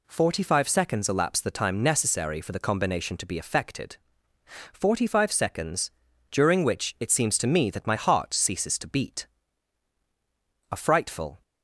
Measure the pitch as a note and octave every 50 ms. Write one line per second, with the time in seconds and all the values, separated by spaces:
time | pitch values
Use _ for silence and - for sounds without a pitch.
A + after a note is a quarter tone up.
0 | _ _ - - D#3+ E3+ - - F#3+ - E3 C#3+ - - - G3 F3+ - - G#2+
1 | G2+ - G2 F#2+ E2+ - - - - G#2+ - - A2+ F#2+ F#2+ G2+ A#2 D3+ D3+ -
2 | - - - - D#2+ D#2 D2+ D#2+ - - F2+ F#2 - - G#2 F#2+ G2 F#2+ F#2 F2
3 | - - F#2 - - F2 F2+ D#2+ - - - D3 - - - - - - - _
4 | _ _ _ _ _ _ _ _ _ _ - - - - _ - - G3 A#3 -
5 | A#3+ G#3+ - G#3+ G#3+ G#3 - - A#2 G2+ _ - D#2+ D#2+ E2 F#2 - - _ _
6 | _ _ _ _ _ _ - - C#3+ D#3+ F3+ F#3 E3+ B2 F#2 - - - - _
7 | A#2 - - - A#2+ A2 - - - B2 D#3 F#3 C3+ G2 - - - A2+ A2 -
8 | - F#3+ D#3+ F2+ - _ - - - - F#3+ - - D3+ - - - - - C#3
9 | - - _ - - _ _ _ _ _ _ _ _ _ _ _ _ _ _ _
10 | _ _ _ _ _ _ _ _ _ _ _ _ _ _ - - - - D3+ E3+
11 | - - - - D#2+ C#2+ C#2+ - _ _ _ _